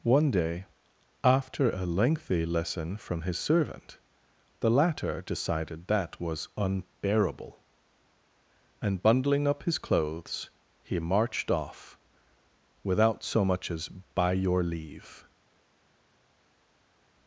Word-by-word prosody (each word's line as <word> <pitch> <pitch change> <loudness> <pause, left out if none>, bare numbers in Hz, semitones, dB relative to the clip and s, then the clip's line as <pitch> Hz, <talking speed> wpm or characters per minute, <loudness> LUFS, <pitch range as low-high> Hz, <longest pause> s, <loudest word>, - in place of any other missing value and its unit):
One 140 +5 +5
day, 85 -1 0 0.6
after 130 0 +4
a 95 -4 -3
lengthy 95 - +1
lesson 85 +2 -2
from 90 -5 -5
his 90 +1 -2
servant, 160 - 0 0.6
the 115 - +3
latter 145 +6 +2
decided 80 +1 -4
that 100 -5 -1
was 80 -2 -3
unbearable, 100 -1 -1 1.2
and 95 -3 -1
bundling 140 +6 +4
up 145 0 +1
his 170 -3 +1
clothes 80 +2 -2 0.3
he 85 - -3
marched 100 +8 +1
off, - - -4 0.8
without 110 +3 +2
so 110 - +2
much 95 -1 0
as 80 -1 -4
"by 90 -1 -1
your 90 -1 +2
leave." 80 -3 -8
95 Hz, 105 wpm, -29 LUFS, 85-115 Hz, 1.2 s, One